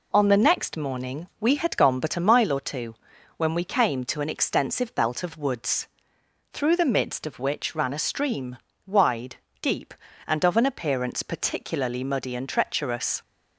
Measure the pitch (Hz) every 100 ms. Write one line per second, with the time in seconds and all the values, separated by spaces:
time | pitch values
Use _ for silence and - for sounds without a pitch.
0 | _ 208 202 202 233 - - - 143 127
1 | 127 139 175 _ 226 294 339 - 143 127
2 | 151 175 180 247 202 139 - 135 117 113
3 | _ - _ _ 160 165 175 254 214 131
4 | 127 156 147 - - 160 135 - 165 -
5 | 117 123 175 156 143 123 - - - _
6 | _ _ _ _ _ - 294 339 320 160
7 | 110 - 151 - 135 147 - 156 131 139
8 | - - 285 170 127 123 _ _ - 202
9 | 147 117 127 - _ _ 285 151 - -
10 | - - - 156 180 185 262 - 160 131
11 | 123 - - 165 - - - 151 123 123
12 | 131 139 131 123 131 - - - 135 120
13 | - - _ _ _